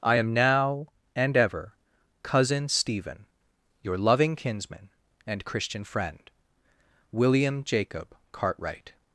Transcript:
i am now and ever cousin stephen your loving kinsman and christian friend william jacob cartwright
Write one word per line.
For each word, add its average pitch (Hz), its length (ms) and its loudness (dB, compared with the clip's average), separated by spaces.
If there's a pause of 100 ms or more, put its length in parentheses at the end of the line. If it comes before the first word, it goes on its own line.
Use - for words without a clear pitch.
i 117 120 4
am 113 200 2
now 135 540 2 (260)
and 135 240 0
ever 101 380 0 (480)
cousin 143 460 0
stephen 104 580 -4 (560)
your 92 160 -4
loving 135 380 4
kinsman 104 540 -8 (360)
and 101 180 -8
christian - 380 -6
friend 87 480 -8 (800)
william 135 520 2
jacob - 500 -4 (180)
cartwright - 640 -6 (200)